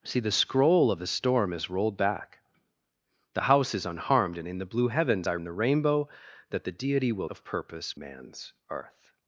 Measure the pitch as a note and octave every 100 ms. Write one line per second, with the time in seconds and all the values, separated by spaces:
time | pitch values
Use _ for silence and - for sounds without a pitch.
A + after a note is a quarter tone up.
0 | - B2+ A2 - - C3 D3 F3+ C3 F2
1 | F2 - C3 B2+ G2 E2+ - F#2 G#2+ G2
2 | G2 F#2+ - - _ _ _ _ _ _
3 | _ _ _ - F#2 C#3+ C3 G2 F2+ E2+
4 | - C3 F#2 E2+ E2 F#2 F#2 A2+ A#2+ B2+
5 | D3+ G2+ F2+ F2 E2+ F2 A#2 D3 D3 D3
6 | C#3+ - - - _ F#2+ - F2 C3+ C#3
7 | B2+ G2+ E2 E2+ - F#2 - E2 - C#2+
8 | C#2+ C2 B1+ - - _ _ D2 - _
9 | _ _